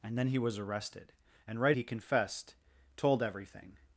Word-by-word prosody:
And 115 Hz, +2 st, -5 dB
then 125 Hz, +1 st, +2 dB
he 130 Hz, 0 st, +2 dB
was 120 Hz, -3 st, 0 dB
arrested 105 Hz, 0 st, -6 dB, 0.3 s
and 110 Hz, +2 st, -6 dB
right 140 Hz, +2 st, +6 dB
he 125 Hz, -5 st, +4 dB
confessed 115 Hz, -4 st, -1 dB, 0.4 s
told 135 Hz, -4 st, +4 dB
everything. 100 Hz, -3 st, -7 dB
115 Hz, 165 wpm, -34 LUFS, 105-125 Hz, 0.4 s, right